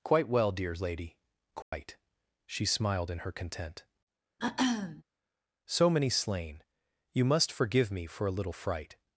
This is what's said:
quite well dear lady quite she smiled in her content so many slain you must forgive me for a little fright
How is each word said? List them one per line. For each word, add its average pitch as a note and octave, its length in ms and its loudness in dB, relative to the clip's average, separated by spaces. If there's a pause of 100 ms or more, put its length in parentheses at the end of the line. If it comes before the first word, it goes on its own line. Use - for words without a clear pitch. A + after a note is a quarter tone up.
quite D#3 240 4
well A2+ 240 4
dear F2+ 240 -2
lady E2+ 420 -4 (380)
quite - 420 -10 (480)
she - 200 -4
smiled G2 460 0
in F2 100 -4
her F#2 120 -6
content E2+ 520 -8 (1800)
so - 220 4
many D3 220 4
slain E2+ 520 -2 (520)
you B2+ 100 4
must D3 260 4
forgive A#2+ 400 2
me F2+ 160 -4
for G#2 200 -4
a F#2+ 60 2
little F#2 200 -2
fright D#2+ 460 -6 (180)